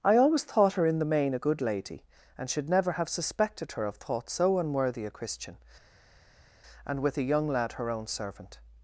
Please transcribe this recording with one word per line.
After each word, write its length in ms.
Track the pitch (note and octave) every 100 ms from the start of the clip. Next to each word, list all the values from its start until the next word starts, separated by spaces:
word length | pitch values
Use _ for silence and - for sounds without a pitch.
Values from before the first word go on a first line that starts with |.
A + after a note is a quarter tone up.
I 140 | F#3+ A3+
always 260 | C#4 D#4
thought 300 | - - G3
her 120 | F#3+ E3
in 100 | D#3+
the 80 |
main 300 | D#3 D#3 C#3
a 40 | B2+
good 240 | D3 D3+
lady, 440 | B2 G2+ - - _ - _ -
and 120 | C3
should 200 | - C#3+
never 240 | F#3 F3+
have 160 | E3 E3
suspected 640 | - D#3+ - G#3+ - D#3
her 120 | -
of 120 | G#2+ -
thoughts 360 | - A#2+ -
so 280 | - F3+ F#3+
unworthy 480 | D#3+ C#3 C3 B2 G#2+
a 40 |
Christian, 480 | - A2+ - - F2+ - - - - _ - - - - - - - -
and 160 | C#3
with 160 | C#3 C#3+
a 40 |
young 260 | C3 D3+ D3+
lad 260 | C3 A#2
her 160 | - A#2
own 180 | A2+ A2
servant." 520 | - G2+ - F#2+ - - -